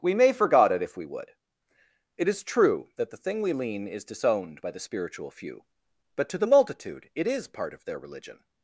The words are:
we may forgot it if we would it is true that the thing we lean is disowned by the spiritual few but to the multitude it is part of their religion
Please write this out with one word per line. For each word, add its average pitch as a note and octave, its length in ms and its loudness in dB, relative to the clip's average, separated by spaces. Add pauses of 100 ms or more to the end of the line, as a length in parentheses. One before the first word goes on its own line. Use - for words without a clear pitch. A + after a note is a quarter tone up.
we F3+ 120 2
may B3+ 200 6
forgot B2+ 380 6
it F2+ 100 0
if E2+ 140 -6
we E2+ 100 -8
would C#2 260 -12 (880)
it E3+ 100 0
is G3+ 160 -4
true A#2+ 440 2 (100)
that A#2 120 -4
the - 60 -16
thing G#3 240 -6
we F#3+ 140 -2
lean G#2+ 340 -4
is G2+ 160 -10
disowned G2+ 580 -2
by F2 120 -8
the F#2 80 -14
spiritual E2+ 500 -8
few C2 360 -14 (500)
but C#3 140 -2
to F#3 100 -8
the G#3 80 0
multitude A3+ 680 2
it E3 140 -2
is B3+ 220 -4
part E2 240 -8
of D2 100 -20
their D2+ 160 -8
religion C2+ 460 -16 (180)